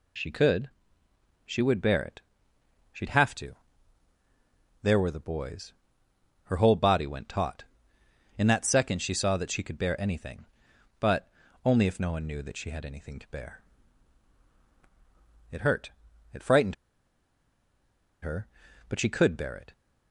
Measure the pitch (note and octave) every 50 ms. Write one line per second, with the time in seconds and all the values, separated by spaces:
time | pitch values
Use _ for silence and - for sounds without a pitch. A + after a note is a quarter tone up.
0 | _ _ _ - - G2 - - D3+ C#3+ F#2 D#2+ D2 - _ _ _ _ _ _
1 | _ _ _ _ _ _ _ _ _ - - - A#2+ C3 B2+ G2 - G#2+ G2+ D2
2 | - - _ - _ _ _ _ _ _ _ _ _ _ _ _ _ _ _ -
3 | G#2 - - C#3 D3 - - - - C2 - _ _ _ _ _ _ _ _ _
4 | _ _ _ _ _ _ _ _ _ _ _ _ _ _ _ _ - G#2 G#2+ G#2
5 | F#2 F2 D2+ D#2 - - E2 D#2 C2+ C2 - F#2 - - _ _ _ _ _ _
6 | _ _ _ _ _ _ _ _ _ - F#2+ D#2+ A2 A2+ A2 E2+ G2 G2 G2 E2
7 | D2+ C#2 C#2+ C2+ - - - G2 F2+ C2 - - - _ _ _ _ _ _ _
8 | _ _ _ _ _ _ _ - G2+ A2 A2+ - - - - C3 B2 - G2 F2
9 | - - F#2 - - G2 F#2+ F2+ F2+ - - - G2 - E2 - F#2 F2+ E2+ -
10 | G2+ G2+ F2 D2 - C#2 - - - _ _ _ _ _ _ _ _ _ _ _
11 | A2+ G#2+ G2 D#2 _ _ _ _ _ _ _ _ _ B2+ B2+ A#2+ G#2 F#2 - -
12 | F#2+ F2 E2 D#2+ D#2 D#2 D2 D2 C#2 C2+ - - - - D#2 D#2 D2 C#2+ C#2 C#2+
13 | - - C#2+ C2+ - _ - D2 A#1+ - - - _ _ _ _ _ _ _ _
14 | _ _ _ _ _ _ _ _ _ _ _ _ _ _ _ _ _ _ _ _
15 | _ _ _ _ _ _ _ _ _ - E2 E2 F#2+ C#3+ A#2+ - - - _ _
16 | _ - _ _ _ _ - - - - B2+ D3 C3 G2 F2 _ _ _ _ _
17 | _ _ _ _ _ _ _ _ _ _ _ _ _ _ _ _ _ _ _ _
18 | _ _ _ _ - D#2+ D2+ F2+ G#2+ _ _ _ - - - - - - G#2 -
19 | - G#2+ - - E3+ A#2 D#2+ - D2+ C2 A#1+ - - - _ _ _ _ _ _
20 | _ _